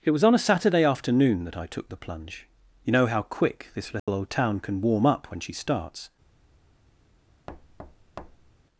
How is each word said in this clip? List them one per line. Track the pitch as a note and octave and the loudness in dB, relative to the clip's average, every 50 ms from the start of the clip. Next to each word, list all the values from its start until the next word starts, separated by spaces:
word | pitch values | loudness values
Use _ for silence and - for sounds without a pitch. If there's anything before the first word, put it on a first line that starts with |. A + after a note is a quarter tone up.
| _ | _
It | D#3+ | 2
was | D3+ D3 F#3 | 2 6 6
on | A3+ A#3+ | 6 6
a | A#3 | 6
Saturday | - - G3+ E3+ - G#3 F3 E3+ D#3+ | 4 4 2 4 4 4 4 6 4
afternoon | D3 C3 - - C#3 A#2+ B2+ C#3 C3 G#2+ F2 F2 | 4 2 0 0 2 4 4 4 4 4 0 -2
that | E2+ - | -6 -8
I | F2 E2+ | -10 -10
took | - - - - - | -8 -10 -12 -12 -12
the | F#2 | -16
plunge. | - - - E2+ D#2+ D#2 D2+ - - - _ _ _ _ _ _ _ _ | -14 -12 -12 -12 -12 -12 -14 -16 -18 -20 _ _ _ _ _ _ _ _
You | B2 | 0
know | A#2 B2+ B2+ | 2 2 2
how | A#2 A#2 G#2+ | 2 0 -4
quick | G2+ _ - - E3 - - _ - - - | -4 _ -2 -2 -2 -2 -2 _ -20 -12 -12
this | G#2+ - - - | -12 -12 -8 -10
little | G#2 _ - G2+ | -6 _ -4 -4
old | G2 G2 _ | -4 -4 _
town | - - B2+ A2 G#2 G2 | -2 -2 0 0 -2 -4
can | - - G2+ F#2+ | -6 -6 -6 -2
warm | G2+ A#2 A2+ G#2 A2+ | 0 0 2 2 2
up | D3 C3 - - - | 2 0 0 -6 -14
when | E2+ F2 | -14 -12
she | - - E2+ | -12 -12 -14
starts. | - - - C#3+ G#2 D#2+ D#2+ _ - - - _ _ _ _ _ _ _ _ _ _ _ _ _ _ _ _ _ _ _ _ _ _ _ _ _ _ _ - - - - _ - _ - - - _ _ _ _ - - - - _ _ _ _ _ _ _ _ | -10 -6 -4 -4 -4 -6 -10 _ -18 -20 -20 _ _ _ _ _ _ _ _ _ _ _ _ _ _ _ _ _ _ _ _ _ _ _ _ _ _ _ -18 -18 -18 -20 _ -20 _ -20 -20 -20 _ _ _ _ -18 -18 -18 -20 _ _ _ _ _ _ _ _